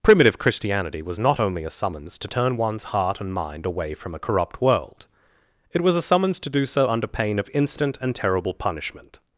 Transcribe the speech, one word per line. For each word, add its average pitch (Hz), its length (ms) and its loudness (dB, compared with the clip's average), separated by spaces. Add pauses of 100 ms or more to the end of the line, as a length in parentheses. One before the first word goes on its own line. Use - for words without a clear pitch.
Primitive 160 360 8
Christianity 98 640 -2
was 87 160 -6
not 123 220 2
only 92 260 0
a 80 60 -6
summons 85 480 -6
to - 100 -10
turn 127 280 0
one's 110 280 -4
heart 98 340 -2
and 95 140 -6
mind 82 340 -6
away 82 280 -4
from 85 200 -10
a 73 40 -10
corrupt - 420 -2
world; - 460 0 (680)
it 170 80 0
was 175 160 2
a 165 60 2
summons 185 360 2
to - 100 -8
do 139 160 0
so 135 240 2
under 113 200 -2
pain 107 300 -2
of 101 140 -4
instant 143 480 -2
and 127 140 -2
terrible 95 380 0
punishment. - 680 -8 (200)